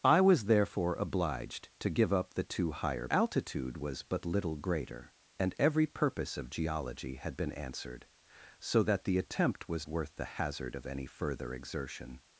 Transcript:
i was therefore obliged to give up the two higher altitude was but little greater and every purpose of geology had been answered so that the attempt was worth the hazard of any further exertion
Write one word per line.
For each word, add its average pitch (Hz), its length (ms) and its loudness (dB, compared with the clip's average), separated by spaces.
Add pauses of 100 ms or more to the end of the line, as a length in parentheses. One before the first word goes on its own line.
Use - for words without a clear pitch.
i 147 160 8
was 185 260 6
therefore 101 500 4
obliged 78 720 -2 (100)
to 104 100 -2
give 92 220 4
up 92 220 2
the 92 100 -2
two 85 280 0
higher 65 400 -2
altitude 78 680 -2
was 71 260 -4
but - 240 -4
little 85 300 0
greater 73 580 -4 (240)
and 92 220 0
every 156 260 2
purpose - 500 -2
of 64 140 -8
geology 69 680 -4
had 69 200 -8
been 78 160 -4
answered 64 560 -10 (500)
so - 240 2
that 98 220 0
the 92 140 2
attempt - 500 0
was 82 200 -4
worth 78 280 -4
the 67 100 -6
hazard 69 500 -4
of 67 120 -8
any 67 180 -6
further 65 480 -6
exertion 64 680 -8 (180)